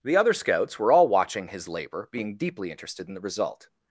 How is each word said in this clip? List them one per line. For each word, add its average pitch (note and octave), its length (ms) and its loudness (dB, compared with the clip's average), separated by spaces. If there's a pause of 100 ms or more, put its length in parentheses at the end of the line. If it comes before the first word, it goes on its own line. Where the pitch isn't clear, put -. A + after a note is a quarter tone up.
The D3+ 140 2
other A3 160 4
scouts - 460 0
were A2 120 4
all E3+ 160 8
watching F#2+ 400 0
his F2+ 200 -12
labor, E2+ 440 -8
being G#2+ 240 -6
deeply G#2 360 -6
interested E2 360 -12
in G2 60 -14
the F#2+ 80 -12
result. F#2+ 480 -4 (200)